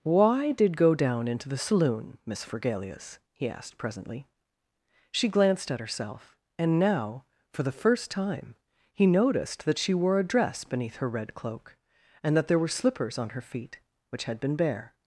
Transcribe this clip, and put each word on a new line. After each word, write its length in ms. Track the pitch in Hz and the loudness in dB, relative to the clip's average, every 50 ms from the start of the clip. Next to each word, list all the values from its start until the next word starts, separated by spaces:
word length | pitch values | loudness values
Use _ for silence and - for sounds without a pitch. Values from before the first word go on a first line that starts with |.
| _ | _
"Why 480 | 156 165 190 208 220 240 269 294 302 | 4 6 6 6 6 4 2 0 -2
did 260 | 285 - 214 196 165 | 2 4 4 2 4
go 180 | 151 170 165 160 | 6 6 6 6
down 320 | 143 151 127 123 117 117 | 4 2 2 2 0 0
into 200 | 120 120 123 - | -2 -2 -4 -4
the 120 | 135 139 131 | -6 -6 -6
saloon, 580 | - - 220 190 160 131 113 110 - - - - _ | -2 0 2 4 4 2 2 -2 -6 -12 -16 -14 _
Miss 180 | 110 104 - - | -10 -10 -10 -8
Fregelius?" 760 | - - 117 - 127 110 95 98 95 - - - - - - _ _ | -8 -8 -4 -4 -4 -4 -4 -6 -8 -12 -14 -16 -18 -18 -20 _ _
he 160 | _ _ 139 | _ _ -6
asked 300 | 113 - - - - - | -6 -6 -8 -14 -18 -14
presently. 480 | _ - 117 110 101 - - 117 131 139 _ _ _ _ _ _ _ _ _ _ _ _ _ _ _ _ _ | _ -8 -6 -6 -8 -10 -10 -12 -12 -12 _ _ _ _ _ _ _ _ _ _ _ _ _ _ _ _ _
She 180 | - - - 220 | -4 -2 -2 0
glanced 400 | 190 202 196 196 190 185 - - | 4 4 4 4 4 2 -2 -6
at 120 | 139 110 | -6 -6
herself, 580 | 113 110 - - 113 104 113 113 - _ _ _ _ _ _ | -6 -8 -6 -6 -6 -8 -8 -14 -16 _ _ _ _ _ _
and 220 | - 170 165 165 165 | -2 0 2 4 4
now, 460 | 185 208 202 143 110 107 117 127 _ _ _ _ _ _ | 4 2 2 0 -2 -4 -8 -12 _ _ _ _ _ _
for 120 | - - 135 | -6 -4 -4
the 80 | 135 | -4
first 360 | 131 - - 220 240 - - - | -4 0 2 2 2 2 -2 -8
time, 460 | - 196 190 202 175 - - - - _ _ _ _ _ _ _ _ | -6 -4 -4 -4 -4 -8 -10 -16 -20 _ _ _ _ _ _ _ _
he 140 | - 202 190 | 4 6 6
noticed 560 | 175 185 226 277 - 107 73 - - - - | 6 6 4 4 2 0 -2 -4 -10 -4 -2
that 140 | 156 156 - | -2 0 0
she 160 | - - 185 | 0 0 0
wore 260 | 180 175 185 190 196 | 2 2 2 2 2
a 40 | 190 | 0
dress 400 | 180 - 247 214 - - - - | 2 2 2 2 0 -4 -10 -8
beneath 320 | - - 123 120 110 - | -4 -4 -4 -4 -4 -6
her 140 | - 139 123 | -6 -4 -4
red 240 | 113 113 110 - - | -2 -4 -6 -6 -10
cloak, 420 | - - 117 110 127 _ - _ _ _ _ _ _ _ _ _ _ | -10 -8 -8 -8 -8 _ -20 _ _ _ _ _ _ _ _ _ _
and 140 | - 156 151 | 0 2 2
that 100 | 160 151 | 2 4
there 140 | - 175 165 | 4 2 2
were 80 | 165 160 | 2 0
slippers 500 | - - - 254 254 - 123 110 - - | -4 2 0 0 2 2 -6 -6 -4 -6
on 120 | 117 110 | -8 -6
her 100 | 110 127 | -8 -10
feet, 400 | - - - 123 117 - - - _ _ _ _ _ _ | -12 -8 -10 -10 -10 -10 -18 -20 _ _ _ _ _ _
which 140 | - 123 - | -10 -8 -6
had 160 | - 113 117 | -6 -6 -4
been 140 | - 135 151 | -2 -2 0
bare. 400 | 151 170 156 117 101 113 - _ _ _ | 0 0 0 0 -4 -8 -14 _ _ _